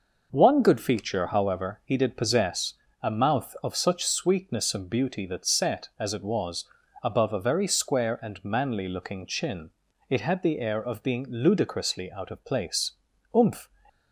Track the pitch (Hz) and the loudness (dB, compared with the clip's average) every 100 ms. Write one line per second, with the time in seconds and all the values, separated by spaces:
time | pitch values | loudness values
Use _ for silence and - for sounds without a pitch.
0 | _ _ _ 131 214 294 208 143 - 110 | _ _ _ 6 8 8 6 4 2 0
1 | - 95 90 107 98 92 92 104 _ 131 | 0 -2 2 2 2 -2 -4 -8 _ 0
2 | 131 - 113 117 104 - - - _ _ | 0 0 0 2 0 -4 -8 -10 _ _
3 | 113 107 135 139 - - 127 - 175 180 | -4 0 2 2 -4 -8 -6 0 0 0
4 | - - 175 190 - 113 - 104 92 113 | -2 0 2 0 -2 -4 -4 -4 -2 -2
5 | 131 113 95 92 - - 175 101 - _ | 0 -4 -6 -4 -2 0 0 -2 -10 _
6 | 107 104 101 113 87 85 - _ _ - | -4 -4 -2 -2 -2 -6 -12 _ _ -6
7 | 120 110 107 101 110 170 196 - - 135 | -2 2 2 0 0 0 0 -2 0 0
8 | 113 123 113 92 104 113 139 107 92 92 | 0 -4 -8 -10 -4 -2 -2 -4 -4 -6
9 | - 95 90 - 160 92 80 _ _ _ | -6 -10 -8 -6 -4 -6 -10 _ _ _
10 | _ 131 151 185 170 151 110 107 123 110 | _ -2 0 0 0 -2 -2 -2 -4 -4
11 | 135 123 139 117 147 208 120 104 - - | -2 -4 -6 2 4 4 0 -2 -4 -6
12 | 92 98 92 - - 131 85 - - _ | -8 -8 -10 -12 -4 -2 -2 -4 -4 _
13 | _ _ _ 226 214 - - _ _ _ | _ _ _ 4 4 2 -16 _ _ _
14 | _ | _